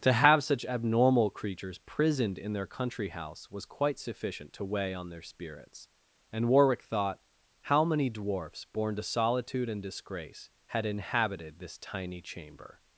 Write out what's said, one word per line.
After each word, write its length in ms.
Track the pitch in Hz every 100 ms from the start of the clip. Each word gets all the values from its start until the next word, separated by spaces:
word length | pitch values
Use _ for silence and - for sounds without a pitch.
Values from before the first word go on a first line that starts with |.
To 120 | 131
have 300 | 117 147 151
such 220 | - 135
abnormal 640 | - 123 113 113 127 127 107
creatures 480 | - 104 92 95 85
prisoned 640 | - - 156 143 110 92
in 140 | 104
their 120 | 104
country 440 | 98 - 127 - 98
house 420 | 85 78 - -
was 140 | 101
quite 340 | - - 147 -
sufficient 520 | - 107 104 - 73
to 120 | -
weigh 300 | 98 101 98
on 140 | 92 87
their 120 | 85
spirits, 680 | - - 82 73 - - - _ _ _ _
and 180 | 110 117
Warwick 320 | 135 139 123
thought 400 | _ 107 98 95 _ _ _ _
how 200 | - 147
many 260 | 165 151 135
dwarfs, 560 | 107 101 95 80 -
born 300 | - 110 107
to 80 | 104
solitude 680 | - 120 113 127 117 127 120
and 140 | 107
disgrace, 680 | 95 - - 92 78 - - _ _
had 180 | 113
inhabited 760 | 107 104 101 120 110 92 80 80
this 180 | 90 -
tiny 440 | - 98 92 90
chamber. 600 | - - 76 85 - - _